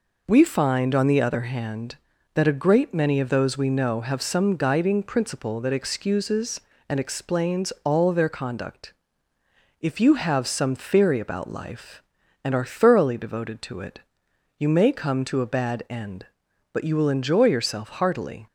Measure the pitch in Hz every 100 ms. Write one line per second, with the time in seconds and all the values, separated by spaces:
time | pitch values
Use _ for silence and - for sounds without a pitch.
0 | _ _ - 240 330 - 143 127 127 135
1 | 135 143 120 127 120 127 113 110 120 -
2 | _ _ _ - 156 139 175 220 277 165
3 | 147 139 131 135 135 135 135 135 127 113
4 | 117 135 - 180 202 175 135 147 180 202
5 | 196 240 214 - 113 113 127 135 - -
6 | 196 202 196 214 240 - _ _ _ 139
7 | - - - 175 170 180 190 - 147 156
8 | 180 170 160 - 127 120 92 _ - _
9 | _ _ _ _ _ _ _ _ 160 -
10 | 247 277 170 135 120 - 135 131 - 196
11 | 196 127 104 90 - - - - - -
12 | _ _ _ _ 135 131 123 - 233 233
13 | 139 117 110 110 113 110 - 90 98 -
14 | _ _ _ _ _ _ 147 160 233 285
15 | - 131 127 135 120 131 120 120 - 120
16 | 104 92 - _ _ _ _ - 160 156
17 | 151 135 127 180 247 127 - 107 110 -
18 | 180 165 73 - 110